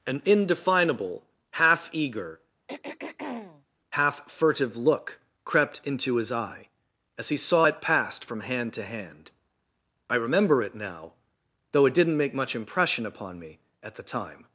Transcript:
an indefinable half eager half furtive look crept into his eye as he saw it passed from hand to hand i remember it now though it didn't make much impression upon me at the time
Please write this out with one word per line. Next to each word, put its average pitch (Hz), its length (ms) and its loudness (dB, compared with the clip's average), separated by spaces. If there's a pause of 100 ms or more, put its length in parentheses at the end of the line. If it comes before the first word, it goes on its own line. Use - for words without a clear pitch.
an 135 180 -4
indefinable 175 960 2 (300)
half 165 400 4
eager 110 480 -4 (1500)
half - 380 -2
furtive 139 480 0
look 123 440 0 (220)
crept - 400 0
into 131 340 -2
his 110 140 -2
eye 113 360 -6 (500)
as 107 120 -2
he 151 80 0
saw 160 300 4
it 151 160 2
passed 143 440 0
from 113 180 -8
hand 120 320 -4
to 113 100 -8
hand 92 480 -12 (760)
i 120 60 -2
remember 135 480 4
it 101 120 -6
now 92 380 -10 (600)
though 143 120 6
it 135 100 4
didn't 165 220 4
make 143 180 -2
much 131 200 -2
impression 127 500 -2
upon 98 340 -10
me 78 200 -16 (240)
at 107 140 -14
the 98 60 -14
time 92 520 -8